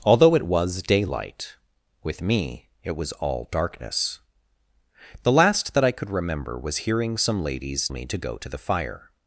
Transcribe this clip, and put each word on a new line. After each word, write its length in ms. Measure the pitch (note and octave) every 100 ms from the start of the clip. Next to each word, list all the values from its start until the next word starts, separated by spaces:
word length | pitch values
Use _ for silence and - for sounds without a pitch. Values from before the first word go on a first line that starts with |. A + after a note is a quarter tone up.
Although 300 | G#2+ A#2 D#3+
it 140 | E3 E2+
was 340 | F2 F2+ F#2
daylight, 760 | - G2+ G2 B1 G1+ - - - _ _ _ _
with 220 | D#2 -
me 460 | F2+ A2+ C#2+ B1 _ _
it 120 | -
was 160 | D#2 D#2
all 340 | - D2 B1 A#1+
darkness. 680 | D#2+ E2+ - A1+ - - - _ _ _ _ _ _ _ _ - -
The 100 | B2
last 440 | C#3 F#3 G3+ -
that 80 | C#3+
I 80 | C3
could 180 | - G2+
remember 480 | F#2+ F2 D2+ B1 B1
was 280 | D2+ -
hearing 320 | - A2+ A2+ A2+
some 260 | - G#2
ladies 440 | D2+ C2 C#2 C#2 -
me 180 | B1+ B1+
to 120 | F2
go 200 | B1+ A1+
to 120 | -
the 80 | C#2+
fire. 520 | - F2+ C2 - - _